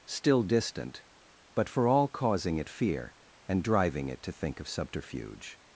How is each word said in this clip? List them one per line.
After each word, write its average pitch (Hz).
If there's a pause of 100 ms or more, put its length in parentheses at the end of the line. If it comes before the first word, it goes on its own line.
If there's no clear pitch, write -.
Still 135
distant, 92 (500)
but -
for 120
all 139
causing 95
it 76
fear, 73 (320)
and 92
driving 87
it 64
to 92
think 78
of -
subterfuge. 58 (140)